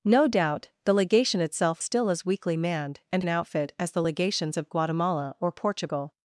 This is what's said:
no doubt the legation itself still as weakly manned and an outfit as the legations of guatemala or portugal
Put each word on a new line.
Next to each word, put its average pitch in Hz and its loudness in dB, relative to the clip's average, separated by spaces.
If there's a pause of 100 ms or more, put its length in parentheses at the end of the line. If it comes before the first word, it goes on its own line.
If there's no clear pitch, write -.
no 247 6
doubt 165 -2 (160)
the 202 4
legation 202 2
itself 165 0
still 240 0
as 175 -2
weakly 180 -2
manned 160 -4 (100)
and 185 0
an 175 -2
outfit 165 -2
as 175 -4
the 170 0
legations 165 -2
of 156 -6
guatemala 160 0
or 175 -2
portugal 147 -4 (140)